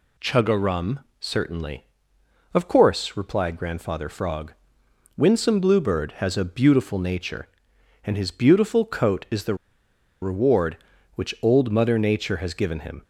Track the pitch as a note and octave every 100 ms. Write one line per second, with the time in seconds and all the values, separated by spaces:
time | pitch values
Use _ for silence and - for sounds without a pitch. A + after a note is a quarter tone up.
0 | _ _ - B2+ A2 G#2 G2 F2+ F2+ C#3+
1 | _ _ - A2 - E2+ D2+ D2 _ _
2 | _ _ _ _ _ F3+ - C#4 D3+ -
3 | - - F#2+ G#2+ F2 E2+ F2 E2+ - D#2
4 | D2+ - F#2 D#2 D#2 _ _ _ _ _
5 | _ - D#3 A3+ - G#3 F#3 G3 C3 D#2+
6 | D2 - F#2+ G2+ F2+ B2 C#3 C3+ - G2
7 | F2+ F2+ - - - _ _ _ _ _
8 | - G#2 F2+ - A#2+ F#3+ G#3+ A#3 A3 -
9 | A2+ F#2+ - G#2+ - G2 _ _ _ _
10 | _ _ F#2+ F#2+ C3+ A2 E2+ - _ _
11 | _ - A2+ - A2+ C3 B2 G#2+ A#2 A2+
12 | G#2+ G#2+ - F#2 F2+ - G2 D#2+ - D2+